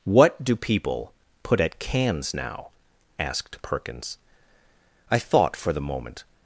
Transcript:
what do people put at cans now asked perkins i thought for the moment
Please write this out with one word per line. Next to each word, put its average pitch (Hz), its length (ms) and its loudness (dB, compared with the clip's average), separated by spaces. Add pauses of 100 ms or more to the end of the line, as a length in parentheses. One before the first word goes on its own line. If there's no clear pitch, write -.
what 131 400 6
do 123 120 2
people 67 580 -2 (300)
put - 180 2
at 82 180 -2
cans 117 540 -2
now - 360 -8 (500)
asked - 420 -8
perkins - 560 -8 (960)
i - 80 4
thought 117 360 2
for - 180 -4
the 73 80 -4
moment 65 420 -8 (220)